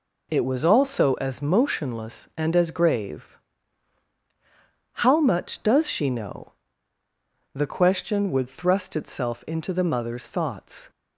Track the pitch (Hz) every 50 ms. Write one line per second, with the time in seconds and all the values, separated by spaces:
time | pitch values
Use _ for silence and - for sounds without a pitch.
0 | _ _ _ _ _ _ 156 143 120 131 131 123 135 165 202 254 - 175 - -
1 | 160 139 127 - 135 135 123 - 147 143 175 214 277 285 - - 151 131 117 113
2 | 110 113 - - - _ _ - 156 160 165 175 170 160 151 - 170 165 135 113
3 | 101 98 76 - - _ - _ _ _ _ _ _ _ _ _ _ _ _ _
4 | _ _ _ _ _ _ _ _ _ _ _ _ _ _ _ _ _ _ _ -
5 | - 247 285 330 311 247 175 170 - - - - _ 208 240 294 311 - - -
6 | 151 135 127 117 107 95 - - - - _ _ _ _ _ _ _ _ _ _
7 | _ _ _ _ _ _ _ _ _ _ _ 135 147 - - - 180 180 196 -
8 | - - 208 202 202 190 143 131 127 123 - - 175 180 185 196 - - - -
9 | - - - - 131 120 120 - - - 165 165 151 - 175 180 180 175 139 120
10 | 117 117 117 123 - - - 180 165 135 107 95 _ - - - - - _ _
11 | _ _ _